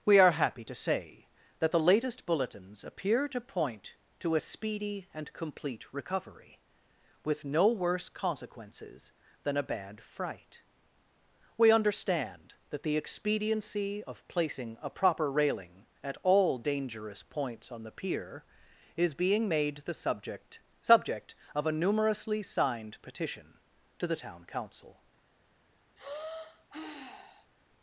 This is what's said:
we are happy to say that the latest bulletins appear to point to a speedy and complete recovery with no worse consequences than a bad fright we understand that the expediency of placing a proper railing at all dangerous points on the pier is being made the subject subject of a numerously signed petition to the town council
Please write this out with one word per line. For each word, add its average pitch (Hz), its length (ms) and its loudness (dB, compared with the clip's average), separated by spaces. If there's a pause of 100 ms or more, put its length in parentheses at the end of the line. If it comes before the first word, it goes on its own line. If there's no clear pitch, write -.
we 202 140 8
are 185 140 10
happy 147 320 0
to 131 100 -10
say 95 540 -2 (320)
that 160 120 2
the 170 80 4
latest 214 460 2
bulletins 135 580 -4
appear 240 440 -2
to 254 140 -4
point 139 560 -4 (200)
to 165 160 0
a 156 80 4
speedy 208 720 -2
and 151 200 -8
complete 143 580 -8
recovery 139 720 -8 (640)
with 151 180 0
no 151 240 4
worse 180 400 0
consequences - 1040 -6 (320)
than 143 140 0
a 143 60 0
bad 104 360 -6
fright - 640 -10 (920)
we 226 120 8
understand 175 840 2 (160)
that 143 140 -8
the 151 120 0
expediency 208 1080 0
of - 260 -12
placing 131 520 -2
a 139 100 -6
proper 160 420 2
railing 104 540 0 (180)
at 139 180 -6
all 185 360 6
dangerous 117 680 -4
points 127 480 -6
on 117 100 -10
the 110 100 -10
pier 131 520 -6 (520)
is 170 200 2
being 202 320 2
made 151 300 2
the 151 160 -6
subject - 680 -4 (180)
subject 147 540 4 (220)
of 147 100 0
a 156 60 2
numerously 214 680 2
signed 120 640 -2
petition 107 560 -8 (400)
to 170 80 -2
the 160 100 0
town 87 280 -12
council - 580 -8 (2750)